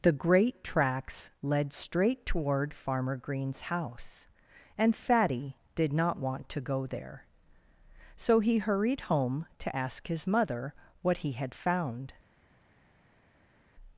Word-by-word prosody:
The 175 Hz, -, +8 dB
great 185 Hz, -, +4 dB
tracks 130 Hz, -4 st, +1 dB
led 145 Hz, 0 st, +1 dB
straight 230 Hz, +8 st, +1 dB
toward 145 Hz, -3 st, -1 dB
Farmer 130 Hz, -1 st, -2 dB
Green's 135 Hz, +1 st, -4 dB
house. 165 Hz, -9 st, -5 dB, 0.5 s
And 220 Hz, +1 st, +5 dB
Fatty 140 Hz, -, +2 dB, 0.2 s
did 160 Hz, -3 st, +2 dB
not 165 Hz, +3 st, +1 dB
want 130 Hz, 0 st, -4 dB
to 145 Hz, -, -3 dB
go 135 Hz, 0 st, -2 dB
there. -, -, -10 dB, 0.9 s
So 230 Hz, -1 st, +5 dB
he 225 Hz, +1 st, +4 dB
hurried 215 Hz, +5 st, +1 dB
home 145 Hz, 0 st, 0 dB
to -, -, -4 dB
ask 130 Hz, -1 st, -2 dB
his 165 Hz, +1 st, -2 dB
mother 145 Hz, -, +1 dB, 0.3 s
what 180 Hz, -1 st, +2 dB
he 150 Hz, -, -3 dB
had 130 Hz, 0 st, -6 dB
found. 135 Hz, -8 st, -2 dB
150 Hz, 125 wpm, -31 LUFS, 135-185 Hz, 0.9 s, The